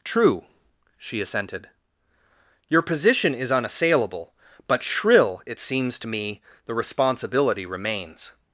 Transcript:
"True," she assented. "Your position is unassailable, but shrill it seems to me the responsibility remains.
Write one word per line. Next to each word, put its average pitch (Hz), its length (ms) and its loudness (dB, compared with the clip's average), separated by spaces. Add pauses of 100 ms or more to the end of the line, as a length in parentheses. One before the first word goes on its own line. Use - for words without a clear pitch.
"True," 165 420 2 (520)
she - 240 -6
assented. 101 480 -6 (1000)
"Your 160 120 6
position 165 520 2
is 123 180 -4
unassailable, 123 840 0 (340)
but 123 160 0
shrill 143 640 4
it 117 140 -10
seems 131 400 -4
to - 80 -10
me 107 360 -6 (240)
the 117 80 -6
responsibility 120 920 0
remains. 92 680 -8 (200)